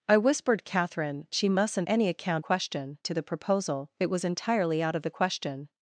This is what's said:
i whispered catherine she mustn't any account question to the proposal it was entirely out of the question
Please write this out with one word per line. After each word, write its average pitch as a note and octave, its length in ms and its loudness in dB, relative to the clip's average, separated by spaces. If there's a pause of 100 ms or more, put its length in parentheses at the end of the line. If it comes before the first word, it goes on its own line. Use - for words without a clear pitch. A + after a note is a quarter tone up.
i G#3 100 8
whispered A#3+ 480 2
catherine D3+ 680 -2
she - 140 2
mustn't G3 400 2
any G#3+ 260 2
account E3 360 -2
question D3 680 -4
to E3+ 100 -6
the E3 80 -2
proposal D#3+ 760 -2
it F3 120 0
was F3+ 140 -2
entirely F3 580 0
out D#3+ 120 0
of D#3+ 80 -2
the D#3+ 80 -4
question D3 600 -4 (200)